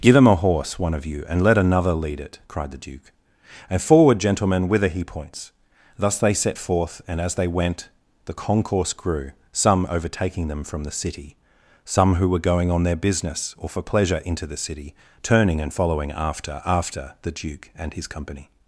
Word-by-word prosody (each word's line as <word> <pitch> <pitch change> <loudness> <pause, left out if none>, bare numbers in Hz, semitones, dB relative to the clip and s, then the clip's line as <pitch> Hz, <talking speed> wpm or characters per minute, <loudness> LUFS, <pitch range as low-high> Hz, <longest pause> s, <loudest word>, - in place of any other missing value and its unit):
"Give 125 +2 +9
him 140 -2 +10
a 110 -5 +9
horse, 85 -4 -1
one 85 -3 -1
of 75 - -8
you, 75 -2 -8
and 90 +2 +1
let 110 +1 +7
another 90 -1 +3
lead 80 -2 -5
it," 75 - -14
cried 75 -2 -7
the 70 - -14
Duke. 65 +1 -17 0.6
"And 90 - -1
forward, 155 - +8
gentlemen, 95 -2 +1
whither 105 0 +3
he 90 -1 -5
points!" - - -12 0.4
Thus 100 +1 0
they 105 0 +3
set 90 - 0
forth, 85 -2 -3
and 85 -1 -4
as 90 +1 -2
they 90 -2 -1
went, 85 -1 -3 0.4
the - - -9
concourse 100 -3 -1
grew, 75 -6 -5 0.2
some 95 -3 +3
overtaking 85 +1 -4
them 75 -1 -7
from 75 0 -8
the 75 - -9
city, - - -7 0.5
some 95 -1 +4
who 95 +1 +2
were 90 -1 +1
going 90 +1 +1
on 85 0 +1
their 85 -1 +1
business 100 -1 -2
or - - -10
for - - -6
pleasure 95 -5 +1
into 85 +1 -6
the 75 0 -11
city 75 -3 -8 0.3
turning 95 -9 +3
and 75 - -7
following 80 -5 -1
after 75 0 -6
after 90 -1 -2
the - - -6
Duke 75 -3 -10
and - - -9
his - - -8
company. 70 -1 -13
90 Hz, 195 wpm, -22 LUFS, 80-95 Hz, 0.6 s, him